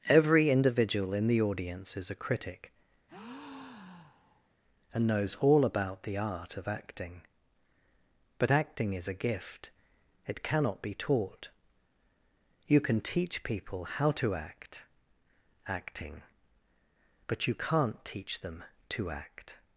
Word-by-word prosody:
Every 155 +1 +8
individual 120 -7 +3
in 105 +2 +1
the 115 -1 +4
audience 95 -2 -3
is 95 -2 -5
a - - -6
critic, - - -5 2.2
and 115 0 +2
knows 100 -3 +2
all 145 0 +7
about 95 -5 -1
the 100 -2 -5
art 95 -4 -5
of 100 - -9
acting. 90 -4 -8 1.2
But 125 +2 +3
acting 140 -8 +2
is 90 -1 -6
a 95 - -4
gift. 110 -1 -5 0.6
It - - -7
cannot 150 -4 0
be 105 - -6
taught. 110 -2 -2 1.2
You 150 -1 +7
can 115 -5 +1
teach 175 - -2
people 95 -4 -6
how 150 - +1
to 115 -9 0
act - - -11 0.8
acting - - -8 1.1
but - - 0
you - - 0
can't 150 -8 0
teach 100 -2 -7
them 85 +1 -11 0.2
to - - -4
act. - - -12
110 Hz, 120 wpm, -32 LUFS, 95-135 Hz, 2.2 s, Every